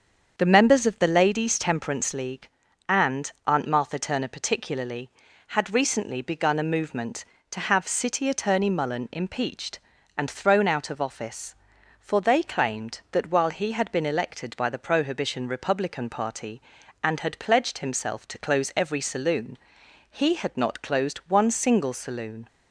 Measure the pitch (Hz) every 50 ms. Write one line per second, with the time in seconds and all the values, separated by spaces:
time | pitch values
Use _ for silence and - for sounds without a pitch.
0 | _ _ _ _ _ _ _ - 180 175 190 196 226 233 277 269 233 226 - _
1 | 180 165 165 175 185 202 208 226 226 233 - - - 175 170 156 - - 143 139
2 | - - - 135 131 127 131 - - _ _ _ _ _ _ _ _ - 190 185
3 | 170 135 131 139 143 - - _ _ - 147 147 - - 156 151 139 - - 143
4 | - - 147 135 131 127 - 156 - - 147 123 - - 151 131 127 123 120 120
5 | 127 _ _ _ _ _ _ _ _ _ - 214 196 - 190 247 277 - - 220
6 | - - 127 127 127 - 165 - - 151 147 151 151 160 160 160 160 - - 123
7 | 117 - 240 - - _ _ _ _ _ - 180 - - 202 190 185 - - -
8 | - 247 - - 269 269 269 - - 208 190 190 202 202 190 160 139 123 123 123
9 | 123 - - 160 180 185 - - 254 170 - - - - - - _ _ _ _
10 | _ _ _ - 143 135 - - - 196 196 208 208 185 160 147 - - 147 139
11 | 143 131 - - 117 113 - - - - - _ _ _ _ _ _ _ _ _
12 | _ - 202 202 190 226 254 311 339 - - - 135 113 110 110 110 113 - -
13 | _ _ - 180 - 160 170 175 165 160 - - 202 220 220 220 220 - - 175
14 | 156 147 147 170 175 - - - - 117 - - 123 120 117 - - - 170 165
15 | 147 135 135 - 143 - - 131 127 123 127 127 - - 196 190 190 170 - -
16 | 123 113 - - 113 110 - - - 107 110 123 _ - - - - - _ _
17 | - 160 160 - - 160 - _ - - 220 254 240 - - - - 135 127 -
18 | - 117 113 - - - - - - - 143 139 135 - - - 180 - 151 143
19 | - - - 131 135 165 170 120 113 127 123 - _ _ _ - - - - -
20 | _ _ _ - 277 311 349 - - - _ - 123 113 - - - - 147 135
21 | 135 147 - - _ - 185 202 214 226 226 - - 254 240 208 143 131 123 -
22 | - - 123 117 113 110 110 110 117 - _ _ _ _